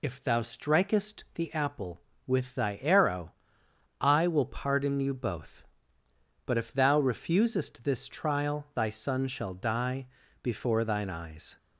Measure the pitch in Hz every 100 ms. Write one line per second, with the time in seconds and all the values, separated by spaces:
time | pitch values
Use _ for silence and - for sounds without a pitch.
0 | 135 - - 117 113 - - 156 190 214
1 | - - - - 165 156 143 - 92 85
2 | _ _ - 127 127 - 107 101 139 196
3 | 139 90 85 _ _ _ _ _ _ _
4 | 135 147 175 160 127 - 143 139 139 139
5 | 135 135 120 82 - - - _ _ _
6 | _ _ _ _ - 117 - - 135 151
7 | 135 117 - 175 226 202 - - 147 127
8 | - - 156 143 147 147 - - 113 -
9 | - 131 131 - 98 92 113 117 123 131
10 | 127 _ _ _ 123 107 127 113 110 104
11 | 98 85 82 78 - - _